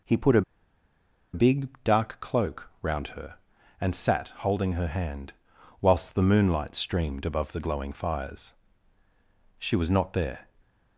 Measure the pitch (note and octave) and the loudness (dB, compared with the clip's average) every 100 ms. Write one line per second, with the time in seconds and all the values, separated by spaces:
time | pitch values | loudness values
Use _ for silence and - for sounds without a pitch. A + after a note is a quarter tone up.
0 | _ A#2 C#3 A2+ - _ _ _ _ _ | _ 2 6 4 2 _ _ _ _ _
1 | _ _ _ F2 B2 C#3 C3+ - - G#2+ | _ _ _ 2 4 4 -4 -6 2 2
2 | A2 - - B2 F#2 - - _ E2 D2+ | 2 -10 -2 0 0 -4 -18 _ -4 -2
3 | D2 - C#2+ - _ _ _ _ F#2+ - | -4 -10 -14 -16 _ _ _ _ -2 0
4 | - G2+ D2 - G2+ G2 F#2+ F2 E2+ F2+ | 0 -2 -4 -6 -4 -2 -2 -2 -4 -4
5 | E2 C#2+ C#2 _ _ _ - _ G2 F2+ | -6 -8 -14 _ _ _ -20 _ 2 2
6 | - - F#2+ G#2 G2 D#2 C#2+ - - F2+ | 2 2 4 6 4 0 -2 -4 -2 0
7 | D#2 C#2 D#2+ D2+ D2+ E2+ E2 D2 C#2 - | -2 -4 -4 -4 -4 -6 -4 -4 -6 -6
8 | F2 D2+ C#2 - - _ _ _ _ _ | -6 -4 -8 -12 -18 _ _ _ _ _
9 | _ _ _ _ _ _ - G#2 E2 F#2+ | _ _ _ _ _ _ -2 0 2 2
10 | F2 F#2+ D2 - - _ _ _ _ | 2 -2 -4 -6 -18 _ _ _ _